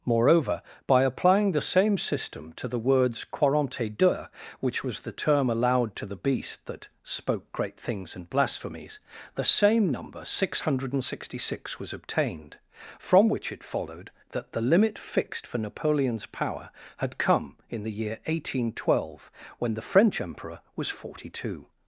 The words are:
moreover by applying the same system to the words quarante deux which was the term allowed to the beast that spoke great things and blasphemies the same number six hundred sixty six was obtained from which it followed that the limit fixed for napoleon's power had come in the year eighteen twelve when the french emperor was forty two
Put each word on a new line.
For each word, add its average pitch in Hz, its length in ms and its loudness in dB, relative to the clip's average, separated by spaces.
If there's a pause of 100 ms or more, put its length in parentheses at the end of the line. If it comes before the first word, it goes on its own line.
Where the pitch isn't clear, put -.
moreover 117 600 4 (240)
by 131 160 6
applying 185 480 4
the 151 100 0
same 208 360 2
system - 560 -4
to - 140 -6
the 120 120 -2
words 127 440 2
quarante 139 640 0
deux 107 420 2 (300)
which - 240 -2
was 123 180 -4
the 113 100 -8
term 143 360 2
allowed 120 500 2
to - 100 -6
the 95 80 -6
beast - 500 -4
that - 240 -10 (140)
spoke - 480 -4
great 101 280 -4
things 98 360 -6
and 90 120 -10
blasphemies 92 720 -4 (360)
the - 80 -2
same 208 480 4
number 82 340 -6
six - 360 -2
hundred 131 420 0
sixty - 480 -6
six - 300 -8
was 98 120 -8
obtained 90 680 -4 (380)
from 208 300 6
which 143 240 -2
it 95 120 -10
followed 85 460 -6 (200)
that - 240 -6
the 113 80 0
limit 185 360 4
fixed - 480 -4
for - 120 -6
napoleon's 123 680 0
power 92 440 -6 (280)
had 131 180 -4
come 101 400 0 (120)
in 107 140 -6
the 110 80 -2
year 107 340 -4
eighteen 135 460 -2
twelve 92 580 -2 (280)
when 113 160 0
the 104 160 -6
french 214 320 6
emperor 85 400 -8 (160)
was - 100 -2
forty - 420 -10
two 85 380 -8 (200)